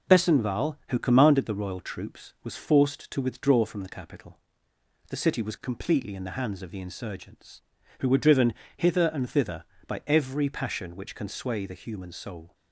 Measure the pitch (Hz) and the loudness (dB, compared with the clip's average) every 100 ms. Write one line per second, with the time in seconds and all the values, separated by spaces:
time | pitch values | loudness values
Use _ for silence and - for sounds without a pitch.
0 | _ 185 180 147 104 98 147 - - 123 | _ 4 6 2 2 0 -2 -4 -6 -4
1 | - 123 151 139 - 101 101 92 - - | 4 6 8 6 0 -6 -4 -6 -10 -10
2 | 104 - - _ 120 - - 147 143 - | -10 -12 -20 _ -12 -12 2 4 4 -2
3 | - - 127 - - 123 107 104 95 - | -8 -6 -6 -2 2 2 2 -4 -10 -12
4 | 82 - 92 - _ _ _ _ _ _ | -14 -18 -18 -20 _ _ _ _ _ _
5 | _ - 165 120 104 - - 120 - 151 | _ -2 0 0 -6 -6 -8 -6 0 0
6 | 110 98 92 101 120 95 90 95 92 - | 0 -8 -6 -6 -6 -6 -8 -8 -10 -8
7 | 113 95 - - - - _ _ _ _ | -10 -10 -14 -20 -20 -20 _ _ _ _
8 | 127 131 151 135 120 - - - 170 180 | 2 4 6 6 4 0 -20 0 0 2
9 | 165 151 123 147 107 82 - _ - - | 0 0 0 0 0 -6 -12 _ -10 -10
10 | - 151 131 139 143 - 135 - 90 87 | 2 0 2 -4 -4 -4 -6 -6 -8 -10
11 | - - 101 - 127 110 98 90 - 104 | -12 -10 -10 -8 -6 -4 -6 -10 -10 -10
12 | 90 - 104 87 82 _ _ | -10 -12 -12 -12 -16 _ _